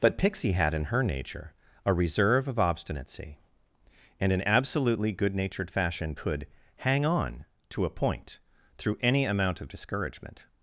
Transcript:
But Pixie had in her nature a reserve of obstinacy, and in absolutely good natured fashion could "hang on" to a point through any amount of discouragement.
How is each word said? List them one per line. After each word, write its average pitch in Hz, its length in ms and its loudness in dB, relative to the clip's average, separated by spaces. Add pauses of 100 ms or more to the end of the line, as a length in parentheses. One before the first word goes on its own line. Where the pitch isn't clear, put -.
But 113 160 4
Pixie 180 340 2
had 85 220 4
in 78 120 0
her 120 180 0
nature 78 500 -6 (320)
a 98 80 4
reserve 104 560 2
of 117 100 -2
obstinacy, 73 800 -4 (800)
and 95 140 4
in 92 140 2
absolutely 117 680 2
good 101 200 0
natured 95 380 -4
fashion 82 440 -2
could 73 340 -4 (300)
"hang 139 280 0
on" 76 400 -2 (240)
to 98 160 -2
a 82 60 -2
point - 480 -4 (400)
through 110 220 -2
any 131 240 2
amount 98 360 0
of - 80 -10
discouragement. - 800 -8 (160)